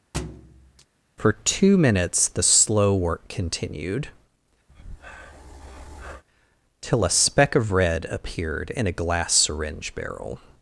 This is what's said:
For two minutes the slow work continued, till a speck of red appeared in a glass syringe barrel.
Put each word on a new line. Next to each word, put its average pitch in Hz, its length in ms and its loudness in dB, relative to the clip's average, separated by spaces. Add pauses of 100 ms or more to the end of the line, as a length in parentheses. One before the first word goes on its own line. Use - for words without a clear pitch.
(1200)
For 110 140 4
two - 440 4
minutes 104 520 4
the - 140 -2
slow 101 520 4
work 85 320 -2
continued, 92 800 -6 (2750)
till 120 200 2
a 87 60 2
speck - 460 2
of 110 180 2
red 85 400 2
appeared 80 600 -6
in 113 160 -2
a 90 40 0
glass 85 420 -2
syringe - 640 -2
barrel. - 460 -10 (200)